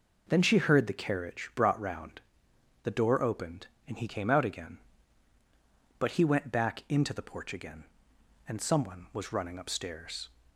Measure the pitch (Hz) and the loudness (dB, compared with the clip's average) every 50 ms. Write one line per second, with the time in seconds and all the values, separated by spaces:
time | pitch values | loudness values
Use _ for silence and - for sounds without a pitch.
0 | _ _ _ _ _ - 151 175 175 - 233 185 - - 151 139 117 104 95 - | _ _ _ _ _ 2 4 4 6 6 6 4 6 8 6 6 6 2 -6 -6
1 | - - 101 90 87 85 - - - - _ - 113 104 95 110 104 95 85 80 | -4 -4 -4 -4 -4 -8 -10 -12 -14 -10 _ 4 4 4 4 2 -4 -6 -6 -6
2 | - - - - _ _ _ _ _ _ _ _ _ _ _ _ _ 117 107 - | -10 -14 -16 -20 _ _ _ _ _ _ _ _ _ _ _ _ _ -4 0 2
3 | 113 113 127 143 139 117 104 - 92 82 85 95 - - _ _ _ - 113 - | 2 4 4 2 2 0 -2 -4 -8 -12 -12 -14 -16 -20 _ _ _ -12 -8 -8
4 | 117 104 - 107 98 107 135 151 131 104 - - 82 85 90 - - _ _ _ | -8 -6 -6 -4 0 2 2 4 2 0 -6 -8 -14 -14 -16 -20 -20 _ _ _
5 | _ _ _ _ _ _ _ _ _ _ _ _ _ _ _ _ _ _ _ _ | _ _ _ _ _ _ _ _ _ _ _ _ _ _ _ _ _ _ _ _
6 | - 120 - - 170 147 147 143 - 120 - 120 113 113 - - - _ 147 143 | -2 0 2 2 4 4 4 0 0 0 0 0 0 0 -2 -6 -6 _ 2 2
7 | 143 - - - - - - 82 - - - 87 - 80 78 78 76 - _ _ | 2 0 -2 -8 -10 -10 -12 -10 -10 -8 -10 -10 -10 -12 -14 -16 -20 -20 _ _
8 | _ _ _ _ _ _ _ _ _ - 117 101 - - 165 151 120 92 90 87 | _ _ _ _ _ _ _ _ _ -8 -6 -6 0 2 2 2 2 -2 -8 -14
9 | 90 - - 107 95 - 117 104 90 85 90 90 87 - - - - 90 82 78 | -18 -8 -6 -6 -6 -2 -2 -2 -2 -4 -8 -10 -8 -8 -6 -6 -6 -8 -8 -10
10 | 85 - - - - - _ _ _ _ _ | -12 -12 -12 -12 -12 -14 _ _ _ _ _